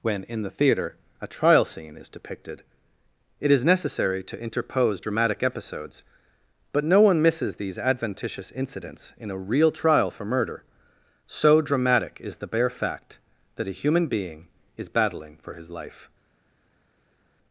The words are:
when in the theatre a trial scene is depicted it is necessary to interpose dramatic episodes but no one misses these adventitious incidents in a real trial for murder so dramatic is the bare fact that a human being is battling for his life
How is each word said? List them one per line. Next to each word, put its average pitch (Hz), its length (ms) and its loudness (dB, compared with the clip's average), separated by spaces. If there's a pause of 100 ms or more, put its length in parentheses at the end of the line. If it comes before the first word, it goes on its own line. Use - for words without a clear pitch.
when 104 220 -2
in 113 180 -6
the 98 100 -6
theatre 98 460 0 (240)
a 104 60 -10
trial 160 380 4
scene 78 300 -14
is 78 140 -16
depicted - 540 -12 (760)
it 143 120 2
is 127 140 4
necessary 104 600 0
to 104 180 -10
interpose 117 580 -2
dramatic 110 440 0
episodes 82 600 -6 (680)
but 147 120 0
no 180 180 6
one 185 200 6
misses 156 340 2
these 95 220 -6
adventitious 113 720 -4
incidents 87 680 -8
in 107 120 -8
a 95 80 -4
real 131 340 2
trial 143 400 2
for 104 140 -12
murder 107 380 -2 (640)
so 156 360 4
dramatic 127 600 0
is 104 160 -10
the 101 100 -8
bare 120 220 0
fact - 500 -6 (360)
that 104 120 -4
a 92 60 -4
human 160 340 0
being 87 400 -4 (300)
is 92 120 -8
battling 82 520 -2
for 82 120 -12
his 82 160 -14
life 80 400 -12 (1400)